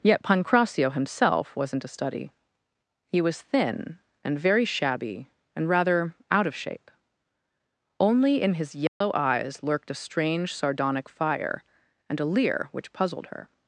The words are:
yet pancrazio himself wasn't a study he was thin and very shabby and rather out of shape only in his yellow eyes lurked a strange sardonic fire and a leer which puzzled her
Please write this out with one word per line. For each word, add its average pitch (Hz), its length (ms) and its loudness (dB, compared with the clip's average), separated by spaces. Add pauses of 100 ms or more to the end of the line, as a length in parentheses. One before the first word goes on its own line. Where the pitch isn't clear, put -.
yet 208 220 4
pancrazio 190 640 2
himself - 640 0
wasn't 139 280 -4
a 131 40 -12
study - 440 -6 (760)
he 180 140 2
was 165 200 0
thin - 580 -2 (240)
and 143 160 -2
very 196 260 4
shabby 127 600 -4 (280)
and 160 140 -2
rather 175 460 2 (160)
out 196 160 2
of 143 80 -6
shape - 340 -10 (1080)
only 254 420 4
in 196 120 2
his 160 220 -6
yellow 160 380 -2
eyes 131 480 -2
lurked 147 300 -2
a 143 40 -6
strange 165 580 -2
sardonic 139 560 -2
fire - 540 -4 (460)
and 147 100 -4
a 151 60 -2
leer 190 460 0
which - 220 -12
puzzled - 340 -4
her - 220 -16 (180)